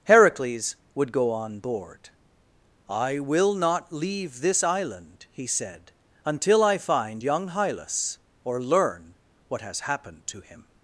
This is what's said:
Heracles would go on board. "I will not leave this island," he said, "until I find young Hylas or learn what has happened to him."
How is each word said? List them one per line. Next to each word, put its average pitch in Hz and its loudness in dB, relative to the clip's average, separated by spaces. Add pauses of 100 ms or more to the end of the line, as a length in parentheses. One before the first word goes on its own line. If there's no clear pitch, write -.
Heracles 147 6 (200)
would 139 0
go 120 2
on 110 -6
board. 98 -8 (800)
"I 127 -2
will 165 2
not 170 -2
leave 165 -6
this 185 0
island," 120 -4
he 131 -10
said, 92 -8 (340)
"until 190 2
I 202 2
find 110 -2
young 160 -2
Hylas 165 -4 (260)
or 127 -4
learn 123 0 (300)
what 117 -6
has 98 -10
happened 95 -8
to 101 -12
him." - -20 (140)